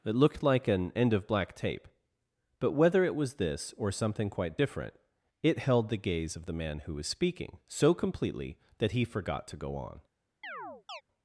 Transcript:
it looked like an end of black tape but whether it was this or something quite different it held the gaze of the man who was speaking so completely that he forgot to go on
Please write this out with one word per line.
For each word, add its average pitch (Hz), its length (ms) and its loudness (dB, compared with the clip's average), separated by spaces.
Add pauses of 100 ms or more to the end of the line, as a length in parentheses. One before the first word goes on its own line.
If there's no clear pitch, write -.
it 107 120 0
looked 143 260 4
like 131 260 4
an 92 280 2
end 117 180 4
of 98 140 0
black 101 260 0
tape - 340 -6 (720)
but 123 120 2
whether 170 340 4
it 151 80 -2
was 143 220 -2
this 78 420 -2
or 101 140 0
something 107 400 -2
quite 85 260 -4
different 76 380 -2 (500)
it 151 160 2
held 120 300 4
the 113 80 -2
gaze 82 400 -2
of 82 80 -14
the 82 120 -6
man 78 240 -4
who 80 140 -8
was 73 100 -6
speaking - 640 -4
so 151 260 4
completely 98 640 -4 (180)
that 107 160 0
he 123 100 2
forgot 87 460 -4
to - 80 -12
go 71 180 -6
on 53 240 -10 (1300)